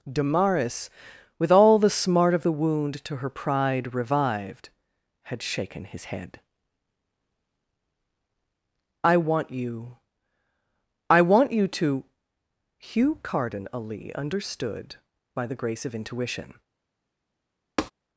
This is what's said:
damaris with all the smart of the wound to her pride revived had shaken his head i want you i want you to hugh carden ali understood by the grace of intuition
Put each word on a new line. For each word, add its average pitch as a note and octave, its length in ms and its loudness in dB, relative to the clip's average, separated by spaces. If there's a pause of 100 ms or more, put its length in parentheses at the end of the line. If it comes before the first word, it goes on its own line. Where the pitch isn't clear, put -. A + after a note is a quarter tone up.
(100)
damaris D3 760 0 (480)
with E3 140 0
all G#3+ 280 10
the G3+ 100 4
smart F3 440 4
of F3+ 120 -2
the E3+ 80 2
wound D3+ 540 -2
to C#3 120 -8
her C3 120 -6
pride C3 640 -2
revived A#2+ 760 -2 (540)
had A#2+ 180 -10
shaken - 440 -8
his - 200 -14
head - 340 -12 (2750)
i F3 140 6
want D#3+ 320 0
you B2 480 -8 (1120)
i E3+ 120 6
want G#3 300 4
you G#3 160 2
to C#3+ 360 -2 (760)
hugh C#4 460 -2
carden A2+ 500 -4
ali A2 400 -10
understood C#3 840 -8 (360)
by B2 140 -6
the B2+ 80 -8
grace A#2 300 -6
of A2+ 100 -6
intuition A#2 640 -8 (1600)